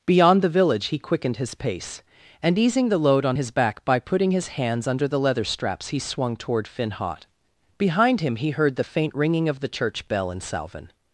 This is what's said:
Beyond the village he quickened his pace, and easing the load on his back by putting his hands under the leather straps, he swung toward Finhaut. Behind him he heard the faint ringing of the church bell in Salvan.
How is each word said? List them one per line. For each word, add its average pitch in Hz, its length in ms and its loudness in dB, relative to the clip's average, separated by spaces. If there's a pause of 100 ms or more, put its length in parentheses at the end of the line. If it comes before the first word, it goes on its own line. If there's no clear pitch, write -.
Beyond 180 360 6
the 185 80 2
village 156 380 2
he 151 120 -4
quickened 131 380 -2
his 127 180 -6
pace, - 460 -8 (400)
and 175 160 2
easing 240 320 2
the 208 80 2
load 139 280 4
on 127 120 0
his 123 160 -2
back 117 320 0
by 127 160 2
putting 190 320 0
his 185 180 -2
hands 120 380 -2
under 135 200 0
the 139 120 -2
leather 131 240 0
straps, - 460 -6
he 139 100 -4
swung 123 360 -4
toward 113 320 -4
Finhaut. 104 580 -6 (520)
Behind 202 440 2
him 120 160 -2
he 147 140 -4
heard 143 240 0
the 123 80 -2
faint 156 300 -4
ringing 160 360 0
of 135 100 -4
the 139 80 -6
church - 400 -6
bell 95 240 -2
in 92 80 -8
Salvan. 78 500 -10 (240)